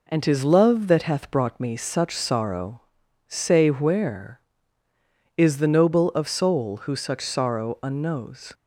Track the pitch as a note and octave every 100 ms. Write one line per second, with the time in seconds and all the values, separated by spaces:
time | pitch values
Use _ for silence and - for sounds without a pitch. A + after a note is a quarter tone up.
0 | _ D#3+ D3 C#3+ C#3 F3 A3+ A#3 G3+ E3
1 | - C#3+ - C#3 B2 _ B2 A2+ - E3
2 | E3+ - - A#2+ G#2+ F2+ F2+ A#2 _ _
3 | _ _ _ - - E3+ D#3 C3+ D3 F#3+
4 | F3+ G2 G2 B2 _ _ _ _ _ _
5 | _ _ _ - E3 C#3 D3+ D#3 E3 E3+
6 | E3+ D#3 D3 - F#3 E3+ A2 G2+ - C#3
7 | - C3+ - - B2+ A#2 A2+ A#2 C3+ C#3
8 | D#3+ D3+ G#2+ B2+ - -